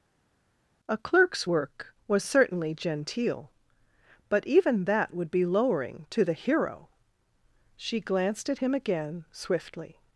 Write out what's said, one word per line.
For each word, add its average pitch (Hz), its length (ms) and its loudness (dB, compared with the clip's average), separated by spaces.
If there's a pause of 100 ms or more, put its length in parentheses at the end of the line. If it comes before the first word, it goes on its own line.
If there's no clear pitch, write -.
(880)
A 220 80 0
clerk's - 520 4
work 160 480 -2 (140)
was 202 160 2
certainly 175 500 2
genteel; 151 760 -4 (800)
but 208 180 0
even 254 380 4
that 202 280 0
would 175 180 -6
be 180 140 2
lowering 175 680 0
to 220 120 0
the 170 100 2
hero. 180 560 -2 (880)
She - 240 -6
glanced 190 500 -2
at 277 100 -2
him 262 140 0
again, 165 580 -4
swiftly. - 680 -6 (180)